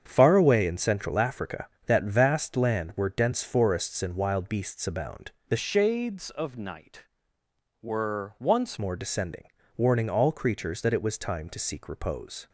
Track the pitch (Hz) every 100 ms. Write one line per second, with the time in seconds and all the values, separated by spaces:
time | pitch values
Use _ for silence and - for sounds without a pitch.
0 | - - 139 196 156 117 90 87 - 101
1 | - 92 120 - - - - _ - 113
2 | 104 107 131 151 - 127 123 107 80 -
3 | 98 - 117 - - 127 110 87 - -
4 | 92 90 98 98 95 107 92 - - 85
5 | 71 - - _ _ 117 - 208 208 233
6 | 240 190 - - 165 123 98 82 - -
7 | _ _ _ _ _ _ _ _ 110 110
8 | 107 104 98 _ 135 233 247 - 98 90
9 | 101 - 90 - - _ _ - 120 120
10 | 110 98 135 - 127 104 85 87 117 113
11 | 107 - - 85 78 - - - - 78
12 | 90 67 50 - -